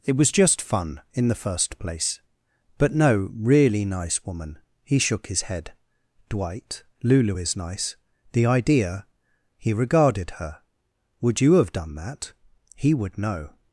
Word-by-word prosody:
"It 135 -1 0
was 150 -3 +5
just 190 -4 +5
fun, 85 -10 -5
in 125 -1 0
the 115 - +1
first 90 -5 -2
place." 85 -5 -3 0.6
"But 145 0 +2
no 135 -11 +3
really 115 -2 +4
nice 90 -4 -3
woman" 80 -5 -11 0.3
he 140 - +1
shook - - 0
his - - -1
head. - - -10 0.6
"Dwight! 100 -5 -8 0.2
Lulu 120 -6 +3
is 90 -2 -2
nice. 95 +1 -6 0.4
The 120 0 +2
idea!" 120 -6 +1 0.5
He 115 - -2
regarded 125 - +2
her. 80 -2 -11 0.6
"Would 120 -2 0
you 145 +6 +7
have 175 -4 +4
done 80 -5 -8
that?" 80 - -11 0.4
he 145 +3 +2
would 100 - -4
know. 100 -8 -6
105 Hz, 150 wpm, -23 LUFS, 90-130 Hz, 0.6 s, you